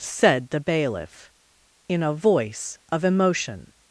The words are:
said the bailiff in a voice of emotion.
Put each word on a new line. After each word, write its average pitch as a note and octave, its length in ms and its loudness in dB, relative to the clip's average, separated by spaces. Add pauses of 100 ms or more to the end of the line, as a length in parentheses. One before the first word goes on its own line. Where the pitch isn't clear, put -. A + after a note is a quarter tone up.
said B2+ 480 2
the D3+ 100 -2
bailiff C#3+ 720 -4 (560)
in F3 140 -2
a D3+ 120 0
voice D#3 680 0 (120)
of D#3+ 120 -2
emotion. F#3 680 0 (180)